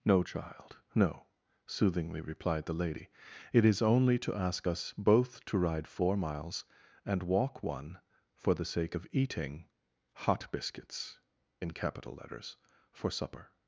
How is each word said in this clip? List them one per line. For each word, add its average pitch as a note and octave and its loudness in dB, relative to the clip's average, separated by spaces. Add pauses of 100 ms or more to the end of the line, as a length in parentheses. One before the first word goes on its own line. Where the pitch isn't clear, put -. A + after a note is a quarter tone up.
"No, F#2+ 6
child, - -10 (160)
no," F#2+ 2 (400)
soothingly E2+ -2
replied D#2 -4
the E2+ -4
lady. E2 -4 (440)
"It A2+ 6
is A2 6
only B2 6
to - -4
ask F2+ -2
us - -2
both G#2+ 4
to G#2 0
ride E2 0
four F#2 0
miles, D#2 -4 (400)
and G2 -2
walk F#2+ 0
one, D2+ -6 (360)
for - 2
the E2+ -2
sake E2 -2
of E2+ -6
eating D#2+ -4 (460)
'Hot - -2
Biscuits,' - -10 (400)
in E2+ -4
capital - -6
letters, - -14 (360)
for - -4
supper." - -8 (180)